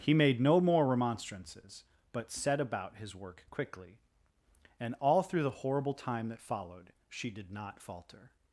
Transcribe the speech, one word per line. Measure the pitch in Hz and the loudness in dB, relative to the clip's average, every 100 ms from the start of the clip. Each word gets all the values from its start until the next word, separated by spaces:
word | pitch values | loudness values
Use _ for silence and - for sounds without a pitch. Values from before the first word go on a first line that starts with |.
He | - | 4
made | 156 143 120 | 6 6 6
no | 139 175 | 6 6
more | 180 170 135 | 6 4 4
remonstrances, | 123 120 113 - 98 90 - 98 - _ _ _ | 2 0 -2 -10 -12 -14 -18 -20 -20 _ _ _
but | 120 113 | -8 -6
set | - 143 143 | -4 0 0
about | 127 107 95 | 0 -4 -6
his | - 107 | -12 -14
work | 98 95 87 _ | -12 -14 -16 _
quickly. | - 143 95 90 107 _ _ _ _ _ _ _ _ | -8 -8 -10 -16 -20 _ _ _ _ _ _ _ _
And | 117 127 | -8 0
all | 143 175 | 4 4
through | 180 175 | 2 0
the | 139 | -2
horrible | - 135 139 139 | -2 -2 -2 -2
time | 135 - 117 113 | -6 -6 -4 -6
that | 113 | -10
followed | - 107 87 90 87 _ _ | -6 -6 -6 -14 -20 _ _
she | - 123 | -10 -10
did | 104 92 | -10 -12
not | 104 101 - | -10 -10 -12
falter. | - 90 - 110 127 _ _ | -14 -16 -16 -20 -20 _ _